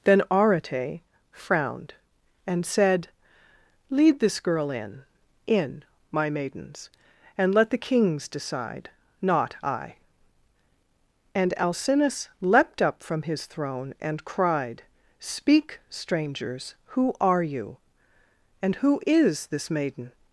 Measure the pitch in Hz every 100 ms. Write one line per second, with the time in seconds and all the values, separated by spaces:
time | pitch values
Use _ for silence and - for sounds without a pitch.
0 | - 196 - 190 214 170 - 131 127 170
1 | _ _ _ - - 175 131 123 - -
2 | _ _ _ _ - 175 175 - 196 185
3 | - _ _ _ _ _ _ _ _ 269
4 | 320 285 208 - - 165 147 123 107 131
5 | _ _ _ _ - 214 139 143 _ _
6 | _ 156 151 151 135 - 78 143 - _
7 | _ _ _ - 190 202 220 240 - 254
8 | 208 147 - 143 - 143 117 - - _
9 | _ _ 190 160 120 - 143 120 - -
10 | _ _ _ _ _ _ _ _ _ _
11 | _ _ _ 196 185 - 175 175 - 285
12 | 285 - - _ 180 233 - - 165 -
13 | - 160 165 147 - - 143 127 135 -
14 | 156 151 - - 175 156 123 117 _ _
15 | _ _ - - - 302 - - _ -
16 | - 170 151 135 120 127 - - _ -
17 | 254 - 190 180 165 135 104 127 _ _
18 | _ _ _ _ _ _ 190 190 285 285
19 | - 320 262 151 - 147 - 156 143 131
20 | 123 _ _